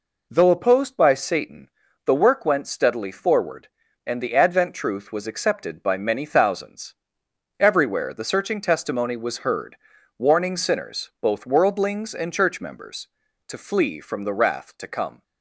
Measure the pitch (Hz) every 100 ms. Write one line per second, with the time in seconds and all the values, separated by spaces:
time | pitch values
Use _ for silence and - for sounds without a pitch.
0 | _ _ _ 123 180 175 240 254 277 -
1 | 156 135 - 165 92 73 69 _ _ _
2 | - 139 214 262 156 143 - - 127 117
3 | 98 - 180 143 82 65 _ _ _ _
4 | - 120 117 120 175 180 175 - 131 98
5 | - 107 107 - 214 208 87 78 98 95
6 | 107 117 147 151 107 90 52 - - _
7 | _ _ _ _ _ _ 202 185 131 95
8 | 67 76 113 196 190 107 - 131 - 127
9 | 120 120 117 117 131 90 - - _ _
10 | _ _ 127 165 180 180 - 113 57 -
11 | - _ 107 104 127 143 190 202 196 202
12 | 220 - 170 160 185 - 82 65 52 -
13 | - _ _ _ - 127 - 202 131 76
14 | - 104 101 101 110 69 - _ 95 -
15 | 85 58 _ _